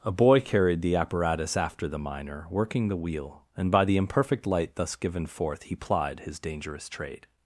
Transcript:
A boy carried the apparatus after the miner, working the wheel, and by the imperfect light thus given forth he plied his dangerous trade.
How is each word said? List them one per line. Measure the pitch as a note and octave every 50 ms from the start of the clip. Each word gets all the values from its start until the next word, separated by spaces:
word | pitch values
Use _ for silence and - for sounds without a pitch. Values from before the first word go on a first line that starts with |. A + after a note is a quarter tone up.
| -
A | G#2+
boy | F2+ F#2 A#2 B2+ C3+ C3+
carried | - - - G2+ F#2+ F2+ F2 E2+
the | E2+ F2 F2
apparatus | E2+ E2 - - F2 F2 E2 E2 D#2 D#2 D#2+ -
after | F#2+ E2 D#2+ - - F2
the | D2+ D2 D2
miner, | D2 C#2+ C#2+ C#2 C#2 C#2+ C#2+ D2 E2 E2
working | F#2 G2 A2 A2 - B2+ A2+
the | G#2 F#2+
wheel, | F2 E2 E2+ D#2+ D2+ C#2 C#2+ - - _ _ _
and | - F#2+ F#2
by | F#2+ G2 F#2+
the | G2 G2
imperfect | F#2+ F#2+ F#2+ - C3+ C#3 - - A2+ -
light | G2+ F#2+ E2+ E2+ - _
thus | - F2 - -
given | _ - F2+ E2+ F2 D#2+
forth | D#2 - - E2+ D#2 D2 - -
he | - F#2
plied | - - - G#2 E2+ D2 C#2+ C#2 -
his | - D#2+ D2+ -
dangerous | - E2 D#2 D2+ D2 D#2 D2 D2 - -
trade. | - - D2+ C#2+ - - - _ _ _ _